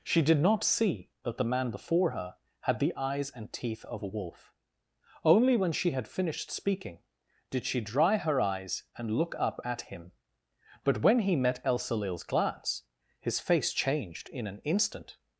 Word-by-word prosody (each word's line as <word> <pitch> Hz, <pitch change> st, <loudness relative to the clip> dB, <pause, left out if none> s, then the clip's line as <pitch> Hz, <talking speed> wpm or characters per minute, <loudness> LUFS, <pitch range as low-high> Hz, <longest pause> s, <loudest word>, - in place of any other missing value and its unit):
She 165 Hz, -, +3 dB
did 160 Hz, 0 st, +5 dB
not 205 Hz, +7 st, +4 dB
see 215 Hz, -6 st, +2 dB
that 120 Hz, -1 st, -4 dB
the 130 Hz, -, +1 dB
man 125 Hz, +1 st, 0 dB
before 165 Hz, -, +1 dB
her 90 Hz, 0 st, -7 dB, 0.3 s
had -, -, 0 dB
the -, -, +1 dB
eyes 140 Hz, +1 st, -2 dB
and 115 Hz, -2 st, -11 dB
teeth 115 Hz, -2 st, -5 dB
of -, -, -7 dB
a -, -, -2 dB
wolf. 95 Hz, -3 st, -8 dB, 0.7 s
Only 240 Hz, +10 st, +7 dB
when 185 Hz, -6 st, +2 dB
she 175 Hz, +2 st, +1 dB
had 130 Hz, -5 st, -3 dB
finished 180 Hz, -5 st, -3 dB
speaking 190 Hz, -, -3 dB, 0.5 s
did 130 Hz, -2 st, -3 dB
she 125 Hz, -, +1 dB
dry 150 Hz, -, +3 dB
her 155 Hz, -7 st, +1 dB
eyes 95 Hz, -2 st, -1 dB
and 115 Hz, -3 st, -5 dB
look 165 Hz, +9 st, 0 dB
up -, -, -1 dB
at 120 Hz, 0 st, -3 dB
him. 85 Hz, +1 st, -13 dB, 0.7 s
But 135 Hz, -6 st, +2 dB
when 235 Hz, -, +6 dB
he 195 Hz, -3 st, +2 dB
met 125 Hz, -2 st, +1 dB
Elsalill's 105 Hz, -7 st, -1 dB
glance -, -, -1 dB, 0.4 s
his -, -, -1 dB
face -, -, +2 dB
changed 135 Hz, -, -1 dB
in 120 Hz, -5 st, -6 dB
an 100 Hz, 0 st, -8 dB
instant. 205 Hz, +7 st, 0 dB
130 Hz, 175 wpm, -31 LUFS, 110-170 Hz, 0.7 s, Only